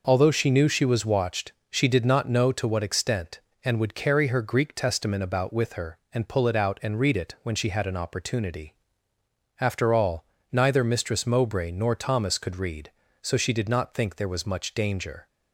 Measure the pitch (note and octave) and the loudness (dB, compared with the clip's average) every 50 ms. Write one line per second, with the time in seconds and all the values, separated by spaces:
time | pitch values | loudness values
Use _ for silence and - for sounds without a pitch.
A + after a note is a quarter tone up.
0 | _ - C3 B2+ C#3+ D#3 C#3+ - - C#3+ B2+ C3+ D3 D3+ - - D3+ C3 B2 A2+ | _ 4 6 6 6 6 4 4 2 4 6 6 4 4 4 2 2 2 2 2
1 | G2+ G#2+ G#2 G2 F2+ F2+ - - - - _ _ _ _ - - - B2+ A#2+ B2+ | 2 2 2 2 2 -2 -6 -8 -12 -12 _ _ _ _ -2 0 2 4 4 4
2 | A2+ B2+ C3 C#3 - - A#2+ B2 B2 C3 C3 - - A2+ G#2+ A2 G#2 G2 - - | 4 4 2 2 2 2 2 2 2 2 0 0 -2 -2 0 -2 -2 -2 -2 -2
3 | - - A2+ F#2+ F2 - - - _ _ _ _ - C3 A#2 A2 A2 G#2 - - | 0 0 -2 -2 -4 -8 -16 -20 _ _ _ _ -4 -2 0 0 -2 -2 -4 -4
4 | - D3 C#3+ D3 D3+ C3 B2 B2+ A2 G#2+ - B2+ D3+ - _ - - B2 - - | 0 0 2 2 2 2 0 -2 -2 0 0 0 0 0 _ -4 -2 -2 -2 -2
5 | - G#2+ G2+ G2 G2 F2+ G2 F#2 F#2 - - A#2 A2+ - - - E2+ E2 - _ | -2 -2 -2 -2 -2 -2 -2 -4 -4 -2 -2 -2 -2 -2 -4 -10 -10 -10 -12 _
6 | _ _ - B2 G#2+ - - C3+ B2 A#2+ A2 G#2+ G#2 G2 G2 - - G#2+ G#2+ A2 | _ _ -6 -6 -6 -2 0 0 0 2 2 2 0 0 -2 -4 -6 -6 -2 0
7 | C3 D3 C3 F#2+ D#2+ - - _ _ A#2 A2 - - A2 F#2 G#2+ G2 F#2+ F#2 F2+ | 0 2 0 0 -4 -6 -14 _ _ -4 -4 -2 -2 -2 -2 -2 -2 -2 -4 -6
8 | F2 - - F#2 - - - B2 G#2+ F2+ D#2+ D#2+ D#2 D2+ _ _ _ _ _ _ | -6 -6 -8 -10 -6 -4 -4 -4 -4 -4 -6 -10 -14 -14 _ _ _ _ _ _
9 | _ _ _ _ _ _ _ _ _ _ _ - B2+ B2 - - B2+ A2+ A2+ A2+ | _ _ _ _ _ _ _ _ _ _ _ -2 -2 -2 0 0 0 2 4 4
10 | G#2 F#2 E2 D#2+ _ _ _ _ _ _ - B2 B2+ C#3 C3 C#3 B2 A#2 A#2+ A2+ | 2 0 -2 -6 _ _ _ _ _ _ 0 2 2 4 4 2 2 2 0 -2
11 | - - A#2 - - A#2+ A#2+ B2+ B2+ A2 G2+ F#2 E2+ E2+ F2 F#2 A2 A#2+ A#2 - | -2 -4 -4 -4 0 0 2 2 2 0 -2 -4 -4 -4 -4 -2 -2 -2 -2 -2
12 | - - C3 A#2+ G#2 F#2 - - - - F2 F2+ F#2+ F2+ D#2+ D2+ D2+ - _ _ | -2 -2 0 0 0 0 -2 -4 -4 -6 -6 -4 -6 -6 -6 -8 -14 -16 _ _
13 | _ _ _ _ - - - A#2+ - - A#2 A2+ G#2 G#2 A#2+ B2 C3 - _ - | _ _ _ _ -6 -2 -2 0 0 0 0 0 0 0 0 0 -2 -2 _ -4
14 | A#2 G2+ - - G#2 F#2+ F2+ F2 - G#2 F#2+ F2 - - _ - G#2+ G#2 G2 F#2 | -4 -4 -4 -6 -6 -4 -4 -6 -4 -4 -4 -4 -6 -6 _ -2 -2 -2 -2 -4
15 | - D#2+ C#2 - - _ _ _ _ _ | -6 -8 -12 -14 -18 _ _ _ _ _